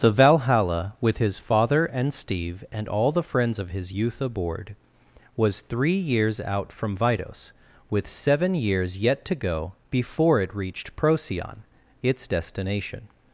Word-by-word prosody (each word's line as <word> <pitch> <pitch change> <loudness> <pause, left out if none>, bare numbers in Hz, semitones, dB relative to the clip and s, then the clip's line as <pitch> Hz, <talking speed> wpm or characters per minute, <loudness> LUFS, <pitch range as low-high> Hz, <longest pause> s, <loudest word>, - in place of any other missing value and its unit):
The 115 - +8
Valhalla, 110 - +5
with 115 -4 +1
his 105 -5 +1
father 120 +9 +3
and 135 -2 -2
Steve 90 -7 -5
and 105 -1 -6
all 110 +7 +2
the 175 - +1
friends 120 -9 0
of 95 -3 -6
his 95 0 -7
youth 115 +6 -3
aboard, 105 -4 -5 0.6
was 105 -3 +2
three 140 +11 0
years 115 - +1
out 100 0 -4
from 105 -3 -5
Vidos 120 +2 -1 0.4
with 100 -2 -1
seven 150 +6 +2
years 95 - 0
yet 120 +7 +1
to 185 - -1
go 90 - -4 0.2
before 155 +5 +3
it 95 +2 -4
reached 95 -2 -7
Procyon, 110 - 0 0.4
its 130 0 0
destination. 100 +6 -4
110 Hz, 150 wpm, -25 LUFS, 95-130 Hz, 0.6 s, The